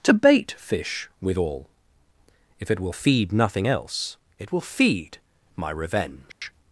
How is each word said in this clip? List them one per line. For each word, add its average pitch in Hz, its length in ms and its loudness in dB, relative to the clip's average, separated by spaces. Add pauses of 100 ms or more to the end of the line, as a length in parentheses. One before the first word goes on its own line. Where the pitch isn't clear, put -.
To 196 120 6
bait 196 420 4
fish - 540 -6 (100)
withal; 87 480 -2 (880)
if - 120 -6
it 107 80 0
will 92 140 -6
feed 110 420 2
nothing 107 340 2
else, - 520 -4 (200)
it 101 140 -10
will 175 100 -2
feed 127 560 0 (380)
my 78 160 -4
revenge." 78 840 -6 (180)